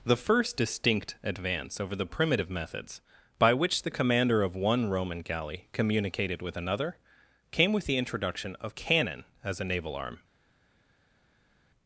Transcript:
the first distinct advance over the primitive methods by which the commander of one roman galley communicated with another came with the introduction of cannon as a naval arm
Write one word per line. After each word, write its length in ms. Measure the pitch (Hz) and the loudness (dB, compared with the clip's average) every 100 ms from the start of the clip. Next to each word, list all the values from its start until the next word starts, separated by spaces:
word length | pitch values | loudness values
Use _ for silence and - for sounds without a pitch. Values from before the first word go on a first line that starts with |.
the 140 | - 120 | 4 2
first 400 | - 240 226 - | 6 4 4 0
distinct 600 | 113 - 120 107 - - | -2 2 2 2 -2 -8
advance 560 | - 92 92 87 - - | -6 -4 -2 -4 -6 -6
over 160 | 98 | -6
the 120 | 98 95 | -4 -4
primitive 420 | - 160 120 85 | 0 2 2 0
methods 520 | 90 80 52 - - _ - _ _ | -4 -4 -8 -10 -18 _ -20 _ _
by 160 | 113 | 6
which 300 | 127 180 - | 6 2 0
the 80 | 165 | -4
commander 520 | - 127 120 123 113 | 0 2 4 4 4
of 120 | 95 | 2
one 340 | 95 101 120 110 | 2 2 2 2
roman 300 | 92 92 87 | 0 -2 -6
galley 480 | - 82 76 92 - | -6 -6 -6 -10 -8
communicated 680 | - 110 107 101 - 98 87 | -2 2 2 0 -2 -2 -2
with 160 | 90 85 | -6 -4
another 400 | 85 104 156 - _ _ _ _ _ | -2 -2 -2 -8 _ _ _ _ _
came 220 | - 180 | 2 2
with 120 | 214 | 2
the 120 | - 131 | 0 -2
introduction 580 | 120 110 95 - 98 92 | -2 -2 -4 -4 -10 -8
of 160 | 113 | -10
cannon 500 | - - 160 110 65 - _ | -10 0 2 2 -4 -14 _
as 160 | 101 92 | -6 -4
a 60 | |
naval 300 | 92 90 80 | -2 -2 -4
arm 240 | 69 65 - _ _ _ _ _ _ _ _ _ _ _ _ _ _ _ _ | -6 -8 -10 _ _ _ _ _ _ _ _ _ _ _ _ _ _ _ _